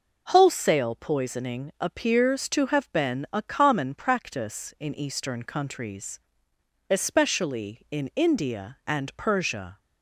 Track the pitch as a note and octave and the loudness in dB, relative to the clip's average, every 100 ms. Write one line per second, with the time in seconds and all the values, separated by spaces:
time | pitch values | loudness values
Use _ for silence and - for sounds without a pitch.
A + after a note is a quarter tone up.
0 | _ _ - F#4 F#4+ - - D3+ A#2 A#2 | _ _ 4 8 8 6 2 2 0 -4
1 | - D3 B2+ B2 B2+ A#2+ C#3+ _ F3 - | -2 0 0 -4 -6 -6 -8 _ -8 -4
2 | A#3 A#3 B3+ C4+ - - C4+ C#4+ - E3 | 0 2 2 0 -2 -2 2 0 0 -2
3 | C#3 B2+ D3 G#3 - - C#4+ G#3+ C3 C#3 | -2 -4 -4 -6 -6 4 4 4 -2 -4
4 | - B3 - C3+ G#2+ - - - D3 - | -2 -2 -2 -8 -6 -8 -14 -10 -10 -6
5 | C#3+ - C#3 A#2+ A#2+ D3+ C#3 - A2+ G2 | -6 -6 -6 -6 -6 -6 -6 -6 -8 -8
6 | - - _ _ _ _ _ _ _ F#3+ | -12 -16 _ _ _ _ _ _ _ -2
7 | - D#4+ D4 - E3 B2 G2+ A2+ _ D3 | 2 2 2 0 -2 -4 -6 -10 _ -6
8 | C3+ - E4+ C#4 C#3 G#2+ F#2+ C#3 - D3 | -4 0 2 2 0 -4 -8 -12 -4 -4
9 | C3+ - - G3 E3 G#2+ F2+ F#2 _ _ | -4 -4 0 0 0 -6 -10 -16 _ _